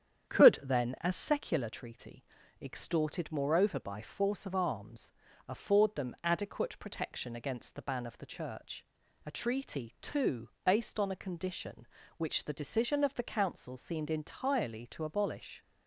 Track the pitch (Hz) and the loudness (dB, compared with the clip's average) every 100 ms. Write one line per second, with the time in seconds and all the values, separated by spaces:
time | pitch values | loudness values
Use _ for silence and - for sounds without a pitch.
0 | _ _ _ - 277 - 131 123 120 - | _ _ _ 10 10 10 0 0 2 -2
1 | 175 180 - 294 - 147 113 - 120 117 | 0 2 4 2 0 -2 -2 -8 -12 -10
2 | - - _ - - _ 139 - - 165 | -12 -12 _ -20 -20 _ -6 -4 0 2
3 | 156 - 160 151 139 165 202 135 - 101 | 2 -2 -4 -2 2 4 4 0 -4 -8
4 | - - 196 202 190 185 175 104 110 113 | -10 -2 0 0 -2 0 0 -2 -6 -8
5 | - _ - - - 127 - 202 214 180 | -8 _ -20 -20 -12 -12 4 4 4 0
6 | 127 - 170 170 202 - 202 - 196 - | -6 -2 0 0 -2 -2 -2 -2 -10 -6
7 | - - 123 117 139 123 - - 135 131 | -6 -6 -8 -6 -4 -4 -6 -8 -4 -4
8 | 120 - - - 139 113 - - _ _ | -4 -10 -14 -8 -6 -8 -10 -14 _ _
9 | _ _ - - 233 262 - 143 117 _ | _ _ -8 -4 -2 -2 -2 -4 -6 _
10 | - 294 240 120 113 _ - 214 - - | -4 2 2 0 -8 _ 2 2 0 -2
11 | 196 190 190 170 185 - - - 123 - | -2 -2 -6 -4 -4 -6 -10 -12 -20 -20
12 | - _ 160 - - - 143 220 240 285 | -20 _ -2 0 -2 -4 0 2 2 2
13 | 277 - - 220 190 - - 127 - 160 | 0 0 -4 0 0 -2 -8 -6 -4 -2
14 | 151 156 151 - 262 277 123 110 120 - | 0 -2 -4 -4 0 0 -2 -6 -10 -6
15 | 156 208 196 104 - - _ _ | -2 0 0 -2 -10 -16 _ _